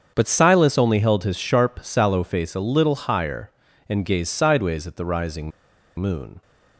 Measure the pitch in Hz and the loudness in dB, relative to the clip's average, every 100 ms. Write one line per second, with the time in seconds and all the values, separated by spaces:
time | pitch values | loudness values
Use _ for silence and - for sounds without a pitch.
0 | _ - 110 - 165 185 147 - 120 107 | _ -2 -2 4 6 6 4 4 2 2
1 | 113 104 101 87 - 127 123 - - - | 2 2 0 -4 0 2 2 -2 -4 0
2 | 104 95 87 92 82 95 104 143 151 135 | 2 0 -2 -4 -4 -6 -2 0 0 -2
3 | - 104 78 60 107 _ _ _ - 104 | -4 -4 -4 -8 -12 _ _ _ -4 -4
4 | 92 90 85 - 156 147 92 78 82 - | 0 -2 -2 -2 0 2 0 -4 -8 -8
5 | 87 85 85 78 76 - _ _ _ - | -4 -4 -4 -8 -10 -12 _ _ _ -6
6 | 98 80 57 - _ _ _ | -4 -4 -8 -18 _ _ _